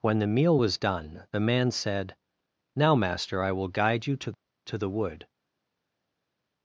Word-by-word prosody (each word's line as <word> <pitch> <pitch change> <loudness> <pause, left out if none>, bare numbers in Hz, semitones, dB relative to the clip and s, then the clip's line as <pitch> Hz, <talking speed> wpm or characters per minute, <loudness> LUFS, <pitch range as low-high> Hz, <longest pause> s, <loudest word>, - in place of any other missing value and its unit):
When 110 -1 +2
the 105 -1 +1
meal 145 +10 +4
was 110 -10 +3
done, 85 -4 -4
the 105 - -2
man 125 +3 +2
said: 100 -4 -3 0.6
"Now, 155 +2 +5
master, 95 - 0
I 95 0 0
will 95 0 -3
guide 110 +4 +1
you 140 -1 -1
to - - -8 0.3
to 115 - -6
the 100 -2 -3
wood." 95 -7 -5
105 Hz, 160 wpm, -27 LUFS, 95-120 Hz, 0.6 s, Now